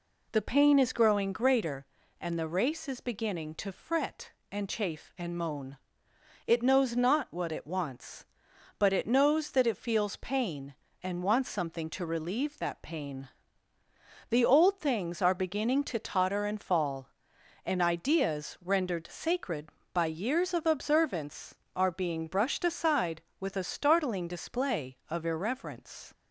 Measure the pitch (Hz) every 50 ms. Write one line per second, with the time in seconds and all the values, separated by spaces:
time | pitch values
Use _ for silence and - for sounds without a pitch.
0 | _ _ _ _ _ _ - 220 202 - 233 285 285 294 285 277 262 240 - -
1 | 226 220 208 202 196 196 185 - 233 262 269 233 175 160 139 135 139 _ _ _
2 | _ _ _ _ - 170 170 165 165 156 165 180 220 285 320 - - - 262 -
3 | _ 247 220 - 226 214 185 170 156 156 156 - - 202 185 - - - 330 330
4 | 254 - - - - - _ _ _ _ - 208 202 190 - - 214 175 156 147
5 | - - _ - 175 170 175 175 170 160 151 143 135 131 139 - _ _ _ _
6 | _ _ _ _ _ _ - - _ - 233 233 226 254 269 269 269 233 233 240
7 | 247 247 285 311 - _ - 175 175 165 - - - 151 175 185 170 143 123 -
8 | - - - - - _ _ _ _ _ _ - - - _ _ 208 196 190 185
9 | - - 240 269 285 294 302 311 294 - - 262 247 233 202 - - 233 226 214
10 | 208 202 - - - - 269 269 247 190 151 143 135 139 139 _ _ _ _ _
11 | - 185 175 175 180 190 220 262 254 - - 208 175 165 - 170 160 160 - -
12 | 180 160 165 160 156 170 202 233 277 294 - - 175 147 - _ - 139 170 156
13 | 147 143 135 135 135 131 _ _ _ _ _ _ _ _ _ _ _ _ _ _
14 | _ - - - - _ 220 247 247 - 247 302 339 392 392 _ - 294 247 214
15 | 175 170 175 - 196 180 185 175 185 180 - 208 214 233 262 277 277 - - 220
16 | - - - 185 185 185 196 208 208 208 214 208 - - 185 165 151 143 135 135
17 | 127 _ _ _ _ _ _ _ _ - - _ _ - 190 180 180 170 175 170
18 | - 254 311 339 247 170 151 151 151 - - _ 170 175 196 190 185 180 175 165
19 | 165 - - - - 320 359 349 - - 170 147 156 - _ _ _ _ _ 175
20 | 170 160 160 156 190 240 294 339 359 359 - 339 311 320 311 254 - - 294 320
21 | 330 262 - 165 147 147 - - - - - _ _ _ _ - 185 185 170 -
22 | 185 175 165 160 160 160 - 190 226 285 - - - 349 - - - 320 302 262
23 | 185 165 165 - _ _ _ _ 190 196 - 196 180 - - - - 285 320 339
24 | 330 254 214 185 175 165 180 175 - - - 240 277 285 233 165 131 131 127 _
25 | _ - 160 170 156 165 165 160 185 226 262 - - 156 127 - _ - - -
26 | - - - _ _ _